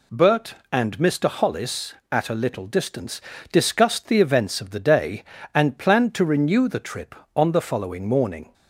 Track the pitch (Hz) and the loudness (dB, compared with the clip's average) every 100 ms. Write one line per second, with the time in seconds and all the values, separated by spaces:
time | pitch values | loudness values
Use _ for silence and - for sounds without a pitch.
0 | _ 120 180 226 - - _ 127 110 92 | _ 4 4 4 -4 -20 _ -2 -2 0
1 | 170 - 151 - 196 80 120 - - - | 0 2 -4 0 -2 -2 -8 -8 -10 -16
2 | _ 123 - 113 123 - 95 190 - - | _ -4 -2 -4 -4 -6 -4 -4 -4 -12
3 | 110 - - - - 175 - - 226 - | -12 -14 -14 -20 0 0 2 2 2 0
4 | - 220 156 131 101 - 98 101 101 147 | 0 2 4 2 0 -6 -8 -4 2 2
5 | 76 104 - - - 151 147 - - 214 | 2 -8 -14 -20 -4 0 0 0 4 4
6 | 240 - 170 147 147 220 254 120 - 92 | 2 0 0 2 2 2 0 -4 -8 -12
7 | 80 - _ - 160 165 - 113 95 90 | -14 -18 _ 0 2 0 -2 -6 -4 -6
8 | 98 135 113 80 - _ | 0 0 0 -4 -16 _